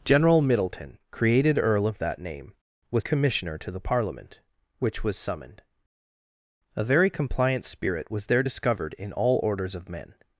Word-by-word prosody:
General 160 +4 +6
Middleton, 95 - -1
created 130 +6 +3
earl 105 -2 +2
of 110 -1 -2
that 85 - -3
name, 80 -6 -12 0.3
was 115 -2 -1
commissioner 125 - 0
to 90 - -9
the 95 - -8
parliament, 120 +1 -3 0.4
which - - -3
was - - -1
summoned. - - -5 1.1
A 110 - -2
very 155 - +5
compliant 130 - -1
spirit - - -3
was 105 -1 -5
there 125 +2 +4
discovered 120 - -1
in 100 +1 -10
all 125 +1 +2
orders 95 -3 -2
of 90 +1 -11
men. 85 -1 -12
115 Hz, 155 wpm, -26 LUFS, 95-130 Hz, 1.1 s, General